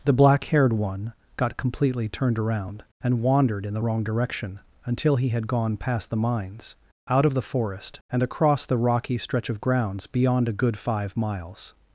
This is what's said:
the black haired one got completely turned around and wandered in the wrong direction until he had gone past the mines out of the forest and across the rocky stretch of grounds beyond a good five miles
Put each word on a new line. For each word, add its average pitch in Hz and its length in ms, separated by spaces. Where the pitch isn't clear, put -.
the 143 80
black 139 320
haired 139 280
one 104 400
got 120 200
completely 123 520
turned 120 300
around 107 440
and 123 180
wandered 120 440
in 104 80
the 110 80
wrong 113 260
direction 110 560
until 135 300
he 127 140
had 113 180
gone 113 280
past 120 340
the 117 60
mines 110 600
out 135 180
of 143 100
the 127 80
forest 104 580
and 123 100
across 143 440
the 127 100
rocky 120 420
stretch - 300
of 110 120
grounds 113 460
beyond 127 420
a 113 40
good 110 260
five 104 380
miles 101 580